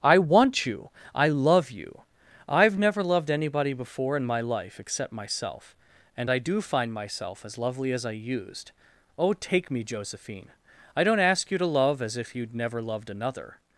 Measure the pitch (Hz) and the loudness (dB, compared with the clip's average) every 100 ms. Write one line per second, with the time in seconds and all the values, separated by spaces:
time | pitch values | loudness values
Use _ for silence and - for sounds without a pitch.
0 | 139 180 160 190 262 - - 90 - - | 8 6 8 6 6 2 -4 -6 -10 -20
1 | - - 151 147 139 180 139 104 50 - | -8 0 2 4 4 4 2 -12 -14 -16
2 | _ _ _ - - 143 214 196 208 208 | _ _ _ -20 -2 4 4 6 2 2
3 | 180 175 151 147 156 147 143 127 123 - | 2 2 2 0 0 0 -2 -4 -8 -4
4 | 131 143 123 117 117 110 90 - 101 - | -2 -2 0 -2 -2 -4 -6 -14 -8 -6
5 | 135 110 101 - 107 - - _ _ _ | -6 -8 -8 -6 -6 -10 -18 _ _ _
6 | _ - 120 127 123 208 - 135 117 110 | _ -6 -2 0 0 -2 0 -2 -2 -6
7 | 104 - 92 98 107 117 120 127 131 127 | -8 -8 -10 -10 -14 -4 -4 -2 -2 -2
8 | 117 110 113 127 95 - - _ _ _ | -4 -8 -6 -6 -6 -16 -18 _ _ _
9 | _ - 180 208 - 185 - 127 110 113 | _ -2 0 0 0 -2 0 -6 -6 -8
10 | 101 - - 98 - _ _ - - - | -8 -12 -12 -14 -16 _ _ -20 -6 0
11 | 185 220 185 190 - 190 175 143 135 143 | 2 4 4 2 0 0 2 4 4 2
12 | 113 120 113 123 117 117 117 117 113 110 | -4 -4 -6 -6 -6 -4 -4 -4 -4 -6
13 | 107 101 120 127 62 - _ | -8 -6 -6 -6 -14 -18 _